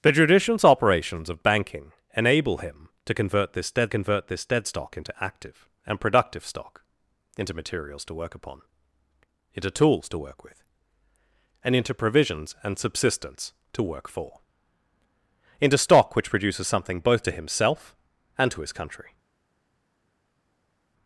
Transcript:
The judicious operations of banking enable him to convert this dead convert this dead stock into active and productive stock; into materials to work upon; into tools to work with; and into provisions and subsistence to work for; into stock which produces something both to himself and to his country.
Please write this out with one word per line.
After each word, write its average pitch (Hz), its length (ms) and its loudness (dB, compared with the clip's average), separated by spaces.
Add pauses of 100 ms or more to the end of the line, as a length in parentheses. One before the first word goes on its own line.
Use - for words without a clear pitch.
The 151 80 6
judicious 175 540 4
operations 90 640 4
of 80 140 -10
banking 95 480 0 (260)
enable 120 400 2
him 80 320 -14 (160)
to - 80 -4
convert 101 400 -2
this - 180 -6
dead 117 220 -2
convert 101 400 -2
this - 180 -8
dead 120 220 -2
stock - 300 -10
into - 240 -12
active - 480 -12 (180)
and 104 140 -4
productive 117 440 0
stock; - 380 -16 (560)
into 98 160 -6
materials 76 520 -10
to 82 80 -14
work 82 200 -10
upon; 71 280 -18 (920)
into 92 160 -6
tools 131 380 2
to 87 100 -8
work 69 240 -14
with; - 220 -20 (1000)
and 127 120 2
into 123 180 -2
provisions 107 680 0
and 98 120 -6
subsistence - 760 -4 (200)
to 117 120 -4
work 78 240 -8
for; - 320 -12 (1200)
into 143 180 4
stock - 380 6
which - 140 -2
produces 95 360 -2
something 92 340 -4
both 120 240 2
to 90 80 -4
himself 82 640 -4 (440)
and 131 120 2
to 82 120 -10
his 73 100 -12
country. - 400 -14 (1900)